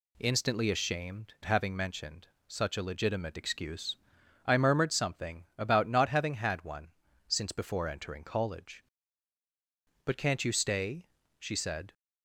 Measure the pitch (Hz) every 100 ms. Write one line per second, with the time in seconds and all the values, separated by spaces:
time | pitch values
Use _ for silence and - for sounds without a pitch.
0 | _ _ 117 123 - 110 113 92 - 87
1 | 87 101 110 - - 107 101 95 95 -
2 | 76 82 - _ _ - 101 - 92 92
3 | 107 98 82 - - - 78 80 - -
4 | _ _ - _ - 127 135 147 160 -
5 | 98 - 82 85 - - 107 110 110 123
6 | 135 147 151 127 113 92 80 73 78 _
7 | _ _ _ - 101 - - 98 82 71
8 | - 73 - 110 113 - - - _ _
9 | _ _ _ _ _ _ _ _ _ _
10 | - 131 147 135 120 - - 98 98 160
11 | - _ _ _ - 104 92 80 98 _
12 | _ _